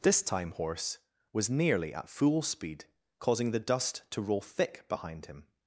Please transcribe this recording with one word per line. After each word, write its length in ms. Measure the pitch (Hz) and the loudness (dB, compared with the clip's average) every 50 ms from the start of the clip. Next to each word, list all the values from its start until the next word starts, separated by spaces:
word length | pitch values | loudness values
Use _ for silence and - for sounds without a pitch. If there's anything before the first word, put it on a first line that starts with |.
This 220 | - 180 196 - - | 6 6 6 6 2
time 300 | - 104 92 90 85 - | 0 -2 -2 -2 -4 -4
horse 440 | - 82 80 82 - - - - - _ _ _ _ _ _ | -4 -4 -4 -4 -6 -6 -8 -8 -10 _ _ _ _ _ _
was 180 | - 110 104 110 | -2 -2 0 2
nearly 420 | 127 143 170 170 120 90 82 78 | 2 2 4 4 4 2 0 -2
at 160 | - 82 - | -6 -8 -10
full 360 | - - - 147 147 151 160 147 | -10 0 4 4 4 4 2 0
speed, 420 | - - _ - 85 156 147 - _ _ _ _ _ _ _ | -2 -6 _ -6 -8 -8 -10 -14 _ _ _ _ _ _ _
causing 300 | - 127 120 104 120 117 | 0 0 2 2 2 0
the 80 | 110 113 | 0 -2
dust 440 | 107 - 127 127 - - - - - _ | 0 0 0 0 0 -4 -6 -8 -12 _
to 100 | - 113 | -6 -4
roll 200 | 101 101 104 101 | 0 0 0 0
thick 460 | - - - - 180 - - - - | -2 -6 0 0 0 0 -2 -16 -6
behind 380 | _ 107 - - 85 80 80 - | _ -6 -4 -4 -10 -12 -12 -14
him. 220 | - 71 73 76 _ _ _ _ | -14 -16 -16 -18 _ _ _ _